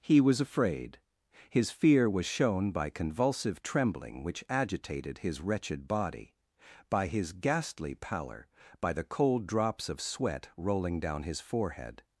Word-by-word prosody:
He 150 -3 +8
was 135 -1 +6
afraid!... 60 - 0 0.5
His - - +3
fear 140 -8 +7
was 95 -4 0
shown 100 +3 +2
by 85 -5 -2
convulsive 85 - -1
trembling 65 +2 -1
which 85 +1 -5
agitated 95 - -2
his 70 - -4
wretched 85 -8 -3
body, 105 -5 -3 0.6
by 95 -1 +2
his 95 -7 -2
ghastly 95 - -1
pallor, - - -7 0.3
by - - 0
the - - -4
cold 125 -6 +2
drops 110 0 0
of - - -5
sweat - - -3
rolling 90 -1 -1
down 75 -2 -3
his 80 -3 -4
forehead.... - - -5
95 Hz, 145 wpm, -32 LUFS, 80-120 Hz, 0.6 s, He